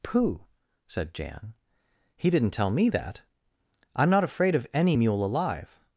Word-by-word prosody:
"Pooh!" 240 -3 -1 0.4
said - - -6
Jan; 110 +1 -11 0.6
"he 180 - +1
didn't 140 - +2
tell 100 -1 -1
me 210 - +3
that. - - -5 0.7
I'm 175 - +4
not 195 0 +5
afraid 180 +1 +1
of 125 -6 0
any 165 +2 +3
mule 110 -5 +2
alive. 100 - -4
165 Hz, 150 wpm, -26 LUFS, -, 0.7 s, not